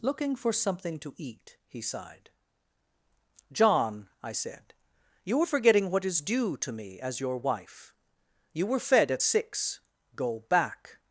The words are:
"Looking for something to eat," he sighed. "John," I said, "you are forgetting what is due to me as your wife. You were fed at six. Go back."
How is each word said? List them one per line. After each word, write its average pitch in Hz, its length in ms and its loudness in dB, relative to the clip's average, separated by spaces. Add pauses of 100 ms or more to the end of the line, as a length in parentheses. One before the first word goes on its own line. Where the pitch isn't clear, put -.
"Looking 277 340 -2
for 233 160 0
something 180 480 -2
to 147 180 -10
eat," - 400 -12 (100)
he 120 140 -10
sighed. 90 500 -10 (1200)
"John," 123 580 2 (140)
I 117 80 -8
said, - 420 -10 (500)
"you 247 180 0
are 330 60 2
forgetting 220 460 4
what 185 140 0
is 175 160 -2
due 202 360 0
to - 140 -6
me 101 280 -10
as 131 200 -6
your 127 180 -2
wife. 117 560 -4 (600)
You 160 120 0
were 240 140 0
fed 208 320 4
at 175 120 -2
six. - 600 -2 (340)
Go 117 340 -2
back." - 500 0 (120)